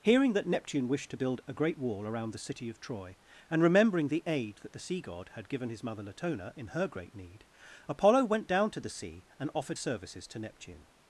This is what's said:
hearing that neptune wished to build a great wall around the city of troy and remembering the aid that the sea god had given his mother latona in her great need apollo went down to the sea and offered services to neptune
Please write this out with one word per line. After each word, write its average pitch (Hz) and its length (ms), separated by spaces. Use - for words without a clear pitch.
hearing 247 300
that 190 140
neptune 147 400
wished 139 240
to 135 60
build 131 280
a 131 80
great 156 240
wall 107 300
around 113 240
the 104 80
city 123 300
of 110 100
troy 95 380
and 160 100
remembering 175 460
the 156 180
aid 127 380
that - 100
the - 60
sea 180 200
god 90 340
had 107 160
given 127 200
his 113 140
mother 110 180
latona 104 540
in 123 120
her 170 200
great 90 260
need 95 320
apollo 247 380
went 214 220
down 196 240
to - 80
the 107 100
sea 87 360
and 131 160
offered 160 240
services 98 480
to - 140
neptune 90 480